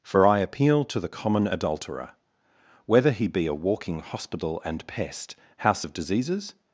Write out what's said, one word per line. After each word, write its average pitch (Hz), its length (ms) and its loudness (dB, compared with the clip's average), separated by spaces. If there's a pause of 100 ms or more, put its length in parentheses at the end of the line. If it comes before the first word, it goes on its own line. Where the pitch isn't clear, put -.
For 95 220 6
I 101 140 6
appeal 139 460 2
to 120 160 -6
the 85 80 -6
common 107 400 0
Adulterer, 80 680 -4 (720)
Whether 127 260 6
he 107 160 0
be 85 180 0
a 76 80 0
walking 85 460 -2
Hospital 82 640 -6
and 80 240 -6
Pest - 480 -8 (220)
house - 280 0
of 80 100 -8
Diseases? 127 600 -4 (180)